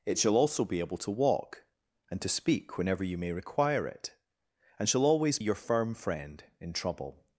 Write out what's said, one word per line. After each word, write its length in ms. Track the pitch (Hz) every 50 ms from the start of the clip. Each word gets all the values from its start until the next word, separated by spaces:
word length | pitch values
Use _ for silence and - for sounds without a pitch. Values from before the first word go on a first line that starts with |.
| _
It 120 | 104 92
shall 180 | - - 110 104
also 300 | 117 143 147 - - 117
be 140 | 90 98 85
able 180 | 87 85 92
to 140 | 87 - 104
walk 540 | 101 113 139 139 101 - - - - - _ _ _ _ _ _ _ _ _ _
and 120 | 87 95
to 80 | - 95
speak 480 | - - - - 143 101 - - -
whenever 260 | - 90 95 95 92 95
you 140 | 92 90
may 140 | 87 87 87
require 560 | 85 90 - - - - 143 147 147 123 82
it, 280 | 62 - - - - - _ _ _ _ _ _ _ _ _ _ _ _ -
and 100 | 107 -
shall 160 | - 127 135
always 320 | 147 160 156 156 151 139
your 180 | - 110 107 101
firm 380 | - - - 117 113 113 113 113
friend 500 | - - 98 85 73 71 73 73 73 - - _ _
in 140 | - 85 85
trouble. 520 | - - 92 80 - 67 69 69 - _ _ _